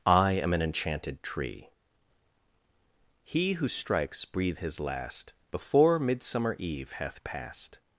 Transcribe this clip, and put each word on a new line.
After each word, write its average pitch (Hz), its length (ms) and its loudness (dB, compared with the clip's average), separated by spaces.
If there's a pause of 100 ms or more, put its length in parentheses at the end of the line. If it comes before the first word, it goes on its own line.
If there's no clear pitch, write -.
I 95 280 6
am 87 200 2
an 85 80 2
enchanted 76 600 -4
tree. 60 480 -6 (1500)
He 180 300 0
who 160 140 -2
strikes - 580 -2
breathe 90 340 -2
his 78 200 -6
last, 65 540 -6 (180)
Before 156 480 4
Midsummer 123 580 0
Eve 73 360 -6
hath - 320 -8
passed." - 560 -10 (200)